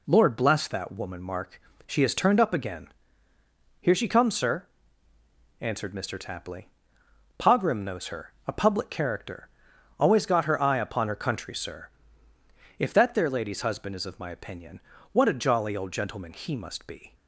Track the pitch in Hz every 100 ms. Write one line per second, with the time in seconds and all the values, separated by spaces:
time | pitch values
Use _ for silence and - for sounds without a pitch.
0 | - 185 175 113 131 151 - 98 90 98
1 | 95 90 90 90 92 - _ _ - -
2 | 131 - 190 202 226 160 110 82 80 _
3 | _ _ _ _ _ _ _ _ - 180
4 | 233 226 247 - 120 156 _ _ _ _
5 | _ _ _ _ _ _ 117 101 101 98
6 | - 95 - 87 90 90 - _ _ _
7 | _ _ _ - 190 240 185 110 98 92
8 | - 82 - _ - - 214 196 - -
9 | 139 107 - - - _ _ _ _ -
10 | 151 214 - 175 156 143 139 131 107 -
11 | 110 104 - 110 - - - 80 - _
12 | _ _ - _ _ _ - _ 156 196
13 | 240 220 156 127 104 98 120 104 101 95
14 | 95 87 90 85 - 90 80 92 _ -
15 | - 214 254 135 135 117 107 101 95 101
16 | 104 104 85 - - 135 82 - - 78
17 | - _